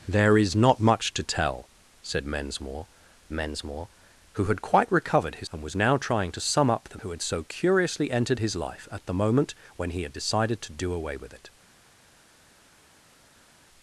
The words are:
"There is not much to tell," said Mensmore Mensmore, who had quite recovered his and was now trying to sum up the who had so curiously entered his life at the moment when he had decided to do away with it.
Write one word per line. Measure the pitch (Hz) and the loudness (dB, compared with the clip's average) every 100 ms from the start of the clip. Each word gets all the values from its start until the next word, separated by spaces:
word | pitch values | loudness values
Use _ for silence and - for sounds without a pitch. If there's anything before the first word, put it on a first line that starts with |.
| - | 2
"There | 104 107 107 | 4 6 6
is | 101 | 6
not | 104 123 123 | 6 6 6
much | 110 110 - | 4 4 0
to | - | -6
tell," | 78 - 76 64 - - - - | -4 0 0 -2 -14 -20 -20 -18
said | - 78 | -6 -4
Mensmore | 69 73 71 - 67 71 - _ - _ - | -4 -6 -6 -8 -8 -10 -12 _ -20 _ -8
Mensmore, | 80 76 73 78 73 85 _ - _ - | -6 -6 -6 -8 -10 -12 _ -20 _ -12
who | - | -4
had | 98 104 | -2 -2
quite | - 190 226 | 2 2 4
recovered | 175 - 151 82 - | 0 2 0 0 -8
his | - | -12
and | 82 | -10
was | 76 92 | -6 0
now | 110 143 | 2 2
trying | - 113 90 | 0 -2 -2
to | 90 | -4
sum | - - 135 | -2 2 2
up | 113 - | 2 -4
the | - | -12
who | 95 | -10
had | 85 | -8
so | - 85 | -4 -4
curiously | 80 - 175 190 175 - 147 | -6 -2 2 2 2 -2 -2
entered | 120 120 120 | 0 0 0
his | 107 92 | 0 -2
life | 69 - - | -6 -10 -12
at | 101 - | -12 -4
the | |
moment | 92 107 123 - - - - | 0 4 4 2 -6 -18 -8
when | 87 | -6
he | 87 | -4
had | 76 | -6
decided | - - 107 110 113 | -6 -2 0 0 -2
to | - | -8
do | 78 90 | -6 -4
away | 87 78 69 | -4 -6 -8
with | 71 | -12
it. | - - _ _ _ _ _ _ _ _ _ _ _ _ _ _ _ _ _ _ _ _ _ _ - | -18 -20 _ _ _ _ _ _ _ _ _ _ _ _ _ _ _ _ _ _ _ _ _ _ -20